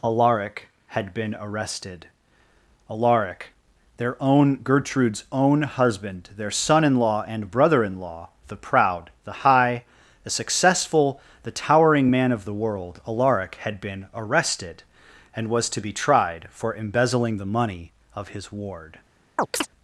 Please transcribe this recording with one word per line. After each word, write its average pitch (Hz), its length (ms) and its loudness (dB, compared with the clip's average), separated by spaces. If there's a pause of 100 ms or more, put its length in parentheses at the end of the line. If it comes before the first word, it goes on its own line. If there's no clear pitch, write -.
Alaric 117 640 0 (180)
had 98 260 -6
been 107 260 -6
arrested. 101 680 -10 (840)
Alaric, 113 640 0 (440)
their 120 240 -4
own 139 420 4
Gertrude's 131 680 0
own 139 300 2
husband, 104 720 -2
their 104 140 -8
son 156 340 2
in 139 140 4
law 110 300 2
and 107 240 -8
brother 139 320 4
in 95 160 -6
law, 85 300 -14 (180)
the 104 80 -12
proud, 95 560 2 (140)
the - 200 -14
high, 123 380 4 (400)
the - 80 -10
successful, 151 920 0 (220)
the 117 80 -10
towering 147 600 4
man 127 220 2
of 107 140 -4
the 104 80 -8
world, 104 520 -6
Alaric 113 560 0
had 98 200 -8
been 98 240 -10 (100)
arrested, 107 680 -4 (520)
and 113 140 -6
was 117 200 0
to - 120 -6
be 104 100 -8
tried 98 600 0
for 113 200 -6
embezzling 113 640 0
the 98 80 -10
money 98 460 -4 (240)
of 104 140 -12
his - 240 -14
ward. 92 460 -12 (840)